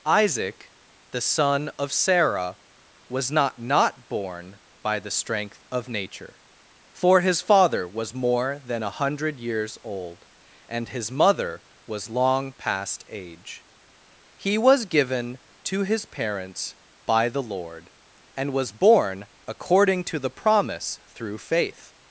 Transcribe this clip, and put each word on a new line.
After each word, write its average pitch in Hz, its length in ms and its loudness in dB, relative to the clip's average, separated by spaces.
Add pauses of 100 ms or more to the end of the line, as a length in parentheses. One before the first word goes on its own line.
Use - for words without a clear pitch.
Isaac, 151 680 0 (380)
the 123 100 -4
son 143 560 2
of 143 140 -4
Sarah, 110 640 2 (500)
was 127 220 -4
not 139 300 0
not 135 500 0
born 95 480 -8 (240)
by 107 180 -2
the 101 120 -8
strength 104 600 -4
of 120 160 -4
nature; 104 520 -8 (520)
for 180 300 4
his 180 180 2
father 147 480 4
was 110 240 -6
more 127 540 0
than 120 160 -2
a 107 80 -2
hundred 143 500 -2
years 110 440 -4
old, 92 420 -8 (420)
and 117 220 -6
his 117 220 -6
mother 127 500 0 (240)
was 107 240 -8
long 131 420 0
past 98 560 -6
age. 90 600 -14 (680)
He 202 220 -2
was 247 300 6
given 127 500 0 (280)
to 196 180 -2
his 208 220 -2
parents 101 680 -6 (320)
by 113 240 4
the 131 140 -2
Lord, 87 480 -8 (440)
and 139 160 -4
was 131 200 -2
born 107 560 4 (200)
according 185 580 2
to 156 140 -6
the 127 120 -4
promise 170 760 0
through 107 320 -8
faith. - 560 -4 (180)